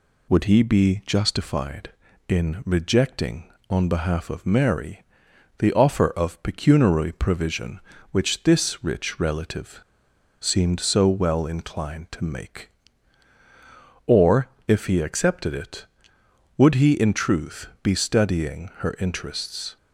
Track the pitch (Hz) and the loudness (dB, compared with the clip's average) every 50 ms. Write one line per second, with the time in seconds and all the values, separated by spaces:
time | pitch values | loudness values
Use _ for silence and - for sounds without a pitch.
0 | _ _ _ _ _ _ 92 85 - - 104 113 117 117 110 98 98 95 95 101 | _ _ _ _ _ _ 2 2 4 6 4 4 6 4 4 4 4 4 2 0
1 | _ - - 101 104 - - - - - - 76 67 71 71 - - - _ _ | _ -2 -2 0 0 0 -4 -4 -6 -4 -6 -6 -6 -8 -12 -16 -16 -20 _ _
2 | _ _ _ _ _ - 98 87 85 80 78 95 - 92 90 85 82 - - 117 | _ _ _ _ _ -2 0 0 0 -2 -4 -6 -4 -2 -2 -2 0 2 2 2
3 | 131 - _ - 82 62 57 90 85 _ _ _ _ _ 95 92 92 87 85 85 | 2 2 _ -8 -6 -6 -6 -12 -16 _ _ _ _ _ 0 0 0 0 0 -2
4 | 82 92 87 82 - - 78 - _ 92 95 123 143 127 87 57 - 82 90 _ | -2 -2 -4 -4 -4 -8 -10 -6 _ 0 0 2 2 0 0 -2 -6 -12 -14 _
5 | _ _ _ _ _ _ _ _ _ _ _ _ 110 107 - - 131 143 - - | _ _ _ _ _ _ _ _ _ _ _ _ 0 0 4 4 2 2 4 0
6 | 92 - - - 85 82 - _ - 107 - - - 151 147 151 135 98 82 78 | 0 0 0 -2 -4 -4 -6 _ -10 -10 -10 0 4 4 4 6 4 4 2 2
7 | 78 85 - _ - 101 90 85 82 80 - - 58 62 - - _ - - - | -2 -4 -4 _ -2 -2 -2 -2 -2 -6 -6 -8 -10 -12 -14 -16 _ -20 -20 -20
8 | - _ - 95 92 - - - _ 160 165 156 - - - - - - 64 - | -20 _ -2 -2 -2 -2 -6 0 _ 2 2 2 2 -6 -8 -6 -6 -6 -6 -6
9 | - - - - 85 78 76 78 82 _ - - - - - - _ _ _ _ | -8 -10 -6 -4 -4 -4 -4 -6 -8 _ -12 -12 -12 -14 -20 -20 _ _ _ _
10 | _ _ _ _ _ _ _ _ - - - 92 90 87 87 87 - - - 107 | _ _ _ _ _ _ _ _ -6 -2 0 0 2 0 0 -2 -4 -2 2 2
11 | 95 95 95 98 92 85 80 82 80 73 82 82 - - - - 78 73 78 80 | 4 2 2 0 -2 -2 -2 -2 -4 -6 -8 -10 -10 -10 -10 -10 -10 -10 -12 -14
12 | 85 _ - - 87 82 71 62 - - _ - - _ _ _ _ _ _ _ | -16 _ -10 -8 -8 -6 -6 -10 -14 -14 _ -20 -20 _ _ _ _ _ _ _
13 | _ _ _ _ _ _ _ _ _ _ _ - - - - - - - _ _ | _ _ _ _ _ _ _ _ _ _ _ -20 -20 -20 -20 -20 -20 -20 _ _
14 | _ - 123 101 87 85 98 131 135 _ _ _ _ - 107 101 - - 95 87 | _ 4 6 6 6 6 4 2 0 _ _ _ _ 0 0 0 2 -2 -2 0
15 | 76 76 - - - 180 175 - - 87 71 69 - - - - - _ _ _ | -2 -2 -4 0 0 0 -2 -2 -8 -6 -6 -6 -10 -12 -16 -18 -18 _ _ _
16 | _ _ _ _ _ _ _ _ _ _ _ - 127 156 147 127 143 147 143 - | _ _ _ _ _ _ _ _ _ _ _ 4 4 6 6 4 4 4 4 4
17 | 110 107 101 - - - 104 78 76 73 - - - - - _ _ 104 95 - | 2 2 2 0 0 0 0 0 -2 -8 -14 -16 -18 -20 -20 _ _ -2 0 0
18 | - - - 113 107 95 92 82 78 71 71 78 85 - - - - 85 - - | -2 0 2 2 2 2 0 -4 -4 -6 -8 -12 -14 -16 -12 -6 -6 -6 -4 -4
19 | 95 92 - - - 71 - - - - - - - - - _ _ _ | -6 -6 -6 -6 -12 -10 -10 -10 -12 -10 -12 -12 -12 -14 -14 _ _ _